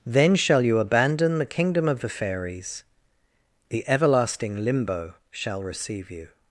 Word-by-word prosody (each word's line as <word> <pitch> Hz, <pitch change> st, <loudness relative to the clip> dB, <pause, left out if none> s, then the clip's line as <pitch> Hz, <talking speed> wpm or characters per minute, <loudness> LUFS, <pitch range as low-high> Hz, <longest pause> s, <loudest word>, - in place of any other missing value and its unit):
Then 140 Hz, +10 st, +5 dB
shall 155 Hz, -7 st, +4 dB
you 115 Hz, -2 st, +3 dB
abandon 145 Hz, +10 st, +2 dB
the 150 Hz, -, -1 dB
kingdom 170 Hz, +1 st, 0 dB
of 140 Hz, -5 st, -1 dB
the 120 Hz, -, -5 dB
Fairies 90 Hz, -3 st, -7 dB, 0.9 s
the 115 Hz, -, -5 dB
everlasting 120 Hz, -7 st, +1 dB
Limbo 95 Hz, -10 st, -3 dB, 0.2 s
shall 95 Hz, 0 st, -7 dB
receive 95 Hz, 0 st, -8 dB
you." 80 Hz, -2 st, -14 dB
120 Hz, 140 wpm, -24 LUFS, 95-145 Hz, 0.9 s, Then